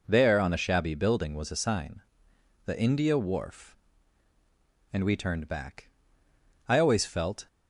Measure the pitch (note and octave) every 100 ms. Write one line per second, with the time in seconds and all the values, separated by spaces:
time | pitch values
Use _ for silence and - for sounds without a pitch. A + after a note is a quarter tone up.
0 | - A2 C3 G#2 F#2 E2+ - F2+ E2 D2+
1 | F#2+ A#2 D#2+ D2 D2+ D#2 - G2+ D2 -
2 | _ _ _ _ _ _ - - A2+ C#3
3 | D3+ D3 F#2 F#2 F2 - - _ _ _
4 | _ _ _ _ _ _ _ _ _ G2
5 | F#2+ G2+ F#2+ E2+ D2+ D#2+ C2 - _ _
6 | _ _ _ _ _ _ - C3 E3 G#2+
7 | - F2+ E2+ G#2+ - _